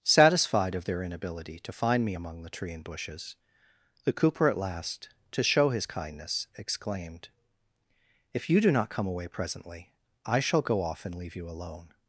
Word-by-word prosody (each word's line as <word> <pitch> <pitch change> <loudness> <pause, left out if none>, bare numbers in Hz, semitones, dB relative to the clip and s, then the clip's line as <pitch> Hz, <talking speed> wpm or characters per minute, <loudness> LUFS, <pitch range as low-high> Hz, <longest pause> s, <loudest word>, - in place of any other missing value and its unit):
Satisfied 155 - +7
of 90 -2 -5
their 90 -2 -3
inability 85 -2 -9
to - - -11
find 120 +1 +2
me 100 -4 -3
among 85 -2 -10
the 80 - -13
tree 90 0 -8
and 80 -1 -12
bushes, - - -9 0.7
the - - +2
cooper 160 -1 +4
at - - +2
last, 90 -4 -5 0.2
to - - 0
show 145 -1 +5
his 115 -4 -1
kindness, 75 -4 -4
exclaimed, 85 -5 -5 1.0
"If - - -5
you 180 +5 +6
do 210 -3 +6
not 120 -7 +1
come 110 - -3
away 90 -1 -5
presently, 85 +1 -6 0.3
I 120 +3 +2
shall 155 +3 +3
go 110 -8 0
off 80 +2 -6
and 90 -3 -7
leave 90 -1 -11
you 85 -2 -9
alone." 85 -1 -12
90 Hz, 180 wpm, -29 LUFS, 85-115 Hz, 1.0 s, Satisfied